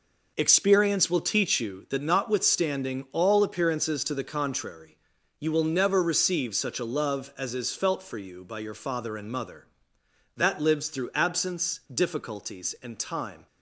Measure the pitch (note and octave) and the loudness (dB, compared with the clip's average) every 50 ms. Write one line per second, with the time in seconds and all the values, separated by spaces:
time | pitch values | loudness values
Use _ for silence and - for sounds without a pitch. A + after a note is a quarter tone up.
0 | _ _ _ _ _ _ _ - D3+ - - - - G3 G3 G3+ G#3 G3+ G3+ F#3+ | _ _ _ _ _ _ _ 0 4 4 4 6 8 8 8 8 8 4 2 2
1 | - - F3 E3+ - - - G#3+ G3 - - - A#2+ G#2 F#2+ F#2+ - _ C3+ C3+ | 2 2 2 0 2 2 2 2 2 2 0 -2 -2 -4 -6 -8 -6 _ -4 -2
2 | C#3+ D#3 E3+ F#3+ G#3+ G#3+ G#3 F#3+ - - - - E3+ D3+ C#3+ C#3 C3 C3 C3 C3 | 0 2 2 2 4 2 0 2 2 2 2 2 0 0 0 -2 -2 -2 -4 -4
3 | C3+ _ - D#3+ F3 F#3+ G#3 G#3 G#3 F3 - F3 F3 E3 D#3+ D3+ - E3 D#3 C#3 | -6 _ 0 2 4 6 6 6 4 2 2 0 2 2 2 0 0 -2 -2 -2
4 | - - D3 C3 C3 - - D3 C#3+ C#3 B2 - - G2+ E2+ E2 D#2+ - _ _ | -2 -2 -4 -4 -4 -4 -2 -2 -2 -2 -2 -4 -6 -8 -12 -14 -20 -20 _ _
5 | _ _ _ _ _ _ _ _ D3 D#3+ D#3 D#3+ D#3 D#3+ D#3+ F3+ G3 G3 F#3+ F#3+ | _ _ _ _ _ _ _ _ -4 0 2 2 2 2 2 2 2 4 2 2
6 | F3 E3+ D3+ - - - F#3 D#3 C3 A2+ G#2 - - B2 - - B2 A2+ B2+ C#3+ | 2 2 2 2 2 2 0 0 0 -2 -2 -4 -4 -4 -4 -4 -6 -2 -2 0
7 | D3+ C#3+ C#3 C#3 B2 - - - C3+ B2 A#2 B2+ A#2+ - - - G3 F#3+ F#3+ F#3+ | 0 0 -2 -4 -6 -10 -8 -6 -6 -4 -4 -4 -4 -6 -4 0 0 0 0 -2
8 | - - - G#2+ G2 F#2+ F2+ F2+ F#2 F2+ A2+ G#2+ G#2+ G#2+ G#2 - - C#3 B2+ B2 | -6 -10 -8 -8 -8 -10 -12 -14 -12 -10 -8 -8 -6 -8 -10 -6 -6 -4 -4 -4
9 | A2+ A2+ G#2+ G#2+ G#2 G#2+ B2 B2+ A2+ F2+ E2+ D#2 - _ _ _ _ _ _ _ | -4 -4 -6 -6 -6 -6 -6 -6 -6 -6 -10 -18 -20 _ _ _ _ _ _ _
10 | _ _ _ _ _ _ _ A#2 C3 F#3+ F#3+ D#3 D3+ D#3 D#3 D3 C#3+ - - C#3 | _ _ _ _ _ _ _ 0 0 0 2 2 4 4 4 2 0 -6 -6 -6
11 | B2 A#2+ - C#3 D#3+ F3+ E3+ - - F3+ F3+ E3 - - - - _ _ C3 A#2 | -6 -2 0 2 2 2 2 -2 -2 -2 -4 -4 -4 -6 -6 -8 _ _ 0 0
12 | F3+ F3 E3 C#3 - - A2 G2+ - - G#2+ F2+ F2+ - - - - A#2+ A2+ - | 0 0 0 -6 -4 -4 -8 -8 -8 -10 -10 -8 -8 -8 -8 -8 -10 -12 -8 -8
13 | - - E3+ D#3 B2 G#2 E2+ D#2 - _ _ _ | -6 -6 -4 -4 -4 -6 -10 -14 -20 _ _ _